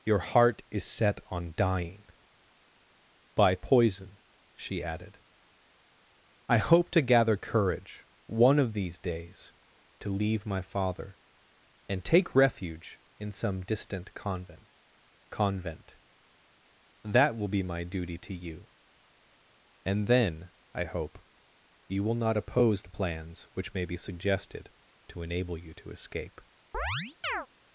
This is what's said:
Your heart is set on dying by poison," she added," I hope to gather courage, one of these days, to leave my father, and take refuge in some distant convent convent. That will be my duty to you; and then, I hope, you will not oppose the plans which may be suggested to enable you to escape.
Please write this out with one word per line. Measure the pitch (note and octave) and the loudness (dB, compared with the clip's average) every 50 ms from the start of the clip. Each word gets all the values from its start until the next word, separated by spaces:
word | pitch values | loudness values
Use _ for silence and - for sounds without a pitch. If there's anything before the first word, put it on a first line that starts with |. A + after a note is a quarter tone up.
| _ | _
Your | A2 G#2+ F#2+ | 2 2 2
heart | F2+ - - B2+ A#2+ A#2+ A#2+ - - _ | 0 4 6 6 6 6 4 0 -12 _
is | - G#2 - | -6 -6 -4
set | - - - A2 G#2 G2+ - - | -4 0 2 2 2 2 -2 -8
on | - F#2 F2 E2+ F2 E2 | -6 -6 -6 -6 -6 0
dying | - G2+ F#2 F#2 F#2 F2 E2+ F#2 G#2 - - - _ _ _ _ _ _ _ _ _ _ _ _ _ _ _ _ _ _ _ _ _ _ _ _ | 0 2 2 2 0 -2 -6 -10 -16 -20 -20 -20 _ _ _ _ _ _ _ _ _ _ _ _ _ _ _ _ _ _ _ _ _ _ _ _
by | - G#2 F#2 F#2 | 6 6 6 4
poison," | - - - C#3 B2 A#2 A2+ G2 - G2 F2+ - _ _ _ _ _ _ _ _ | 2 2 4 6 6 6 4 2 -2 -12 -16 -18 _ _ _ _ _ _ _ _
she | - - - G2 F2 D#2+ | -16 -10 -8 -6 -6 -4
added," | E2 D#2+ D#2+ - F#2+ - - _ _ _ _ _ _ _ _ _ _ _ _ _ _ _ _ _ _ _ _ _ _ _ _ _ - | -6 -6 -8 -10 -16 -20 -20 _ _ _ _ _ _ _ _ _ _ _ _ _ _ _ _ _ _ _ _ _ _ _ _ _ 2
I | A#2 | 2
hope | A2 - - E3+ F3 E3+ - | 2 6 6 4 4 4 2
to | - E3 C3 | 0 0 2
gather | A#2 B2 A#2+ A#2 A2+ G#2+ | 4 4 4 6 4 2
courage, | - - - - A2+ G2+ F#2 E2 D#2 - - - - - _ _ _ _ | 0 -2 0 2 2 2 2 0 -2 -6 -16 -20 -20 -20 _ _ _ _
one | - - A2+ A#2 C3 C#3+ | -6 4 6 6 6 6
of | D3 C3+ A#2+ G#2 | 4 2 0 0
these | G#2 F#2+ F2 D#2+ | -2 -4 -4 -6
days, | - - F#2 E2 E2+ E2 E2+ F#2 - - - _ _ _ _ _ _ _ _ _ _ | -6 -6 -4 -4 -4 -8 -12 -16 -20 -20 -20 _ _ _ _ _ _ _ _ _ _
to | - G#2 | -6 -4
leave | G2 G2 G#2 G#2+ A2 G#2 - | -2 0 0 0 0 -2 -2
my | G#2+ G2 F#2+ F#2 | -2 -4 -4 -4
father, | - - G2+ F#2+ F#2 F#2 - F#2 F#2+ - _ _ _ _ _ _ _ _ _ _ _ _ _ _ | -4 -2 -2 -2 0 -2 -4 -10 -12 -14 _ _ _ _ _ _ _ _ _ _ _ _ _ _
and | - G2 F#2 - | -6 -6 -4 0
take | - - F3+ F3 - - | 4 4 4 4 4 4
refuge | C3+ C3+ C3 - - F#2+ E2+ E2 E2 - - - _ _ _ _ _ | 4 4 4 2 -4 -8 -8 -8 -10 -14 -18 -20 _ _ _ _ _
in | G#2 G#2 | -10 -8
some | G2 - - G#2+ F#2+ F#2 | -6 -4 -2 -2 -2 -4
distant | F#2 - - - - - - F#2 F2 - _ | -2 -4 -4 -4 -4 -8 -8 -8 -8 -10 _
convent | - - G2+ F#2+ F2+ F#2 - E2 - - _ _ _ _ _ _ _ _ _ _ _ _ _ | -8 -6 -4 -4 -4 -6 -12 -16 -20 -20 _ _ _ _ _ _ _ _ _ _ _ _ _
convent. | - - G#2+ G2 G2 F#2 F2 F2 D#2+ - - - - - _ _ _ _ _ _ _ _ _ _ _ _ _ _ _ _ _ _ _ _ - | -2 0 0 0 0 -2 -6 -6 -8 -8 -16 -20 -20 -20 _ _ _ _ _ _ _ _ _ _ _ _ _ _ _ _ _ _ _ _ -8
That | G#2+ G#2 B2 C#3+ D3 A#2 | 2 4 4 4 4 2
will | A#2 G#2 | -2 -2
be | G2 G2+ G2 | 0 0 0
my | F#2 F2 E2+ E2+ F2 | 0 -2 -4 -6 -6
duty | F2+ F#2 F#2 F2+ F2 F2 | -4 -4 -4 -4 -4 -6
to | E2 - - F#2+ | -10 -8 -8 -8
you; | F2 F2 E2+ D#2 B1+ - _ _ _ _ _ _ _ _ _ _ _ _ _ _ _ _ _ _ _ _ _ _ _ _ | -8 -8 -10 -10 -12 -16 _ _ _ _ _ _ _ _ _ _ _ _ _ _ _ _ _ _ _ _ _ _ _ _
and | F#2+ G2+ G#2 G#2 | -2 -2 -2 2
then, | G2+ B2 B2+ A2+ F2+ D#2+ D#2+ F2 F2 _ _ _ _ _ | 2 4 4 4 2 -2 -6 -14 -18 _ _ _ _ _
I | - F2+ | -8 -6
hope, | E2+ F2+ F2 D#2 D2+ _ - _ _ _ _ _ _ _ _ _ _ _ _ _ | -4 -4 -6 -6 -6 _ -18 _ _ _ _ _ _ _ _ _ _ _ _ _
you | _ G2 G2 G2+ | _ -4 -2 0
will | G#2+ A#2 | 0 -2
not | A#2 A#2 A2+ A2 | 0 0 0 0
oppose | A2 - - - - B2 A2+ G#2+ G2+ | -2 -4 -2 2 4 4 4 4 0
the | - - - | -4 -12 -6
plans | - G2 F2 E2 D#2+ D#2 E2 E2+ - - _ | -4 -4 -2 -2 -6 -8 -12 -14 -16 -18 _
which | _ - F#2 - - | _ -8 -8 -6 -4
may | F#2+ F2+ | -6 -4
be | E2+ F2+ | -4 -6
suggested | E2+ - - F2+ E2+ - G2 G2 F#2+ - - - E2+ - - _ _ _ _ _ _ _ - | -8 -6 -10 -10 -4 0 0 0 0 0 -10 -14 -14 -14 -16 _ _ _ _ _ _ _ -14
to | - F2 | -10 -10
enable | E2+ E2 E2+ F2+ F2+ F2 F2 | -8 -4 -4 -4 -2 -4 -6
you | E2 F2 D#2+ D#2 | -8 -8 -14 -16
to | - - E2+ | -16 -14 -14
escape. | E2 - - - - D#2+ - - _ - - _ _ _ _ _ - B4 E5 - - C#3+ F#3 B3+ - _ F5+ D5+ A#4 F#4+ C#4+ _ _ _ _ _ | -12 -12 -14 -8 -8 -8 -8 -8 _ -20 -20 _ _ _ _ _ -8 -8 -6 -6 -6 -6 -8 -10 -12 _ -8 -8 -6 -8 -8 _ _ _ _ _